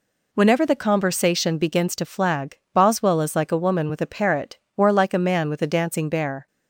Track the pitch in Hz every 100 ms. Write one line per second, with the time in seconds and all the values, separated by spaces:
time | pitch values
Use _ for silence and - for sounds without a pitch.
0 | _ _ _ - 208 254 311 269 214 208
1 | 185 175 180 175 175 160 165 175 175 -
2 | 165 - 185 147 139 - _ 180 202 226
3 | 202 165 156 160 156 165 180 180 151 151
4 | 165 - 202 147 - - _ - 202 202
5 | 190 185 180 180 151 147 156 165 165 170
6 | 156 160 147 135 _ _